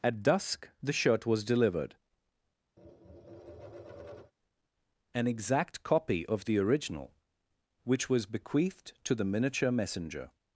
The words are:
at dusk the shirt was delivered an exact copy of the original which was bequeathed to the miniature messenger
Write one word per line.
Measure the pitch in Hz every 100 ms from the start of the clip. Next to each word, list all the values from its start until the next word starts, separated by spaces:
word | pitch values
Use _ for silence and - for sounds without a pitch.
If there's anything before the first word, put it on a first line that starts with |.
at | 123 113
dusk | 104 190 - - - _
the | 135
shirt | 139 - 113 117
was | 110
delivered | 104 120 113 85 69 - _ _ _ _ _ _ _ _ - - - - - - - - - - - - - 87 - _ _ _ _ _ _ _ _
an | 117 120
exact | 113 98 135 175 -
copy | - 160 - 90 82
of | 107
the | - 104
original | 98 147 - 76 65 _ _ _ _ _ _ _
which | 120 127 -
was | 127
bequeathed | 98 107 - 143 185 - - _
to | - 113
the |
miniature | 98 104 135 - 131
messenger | 123 95 95 80 73 65 _ _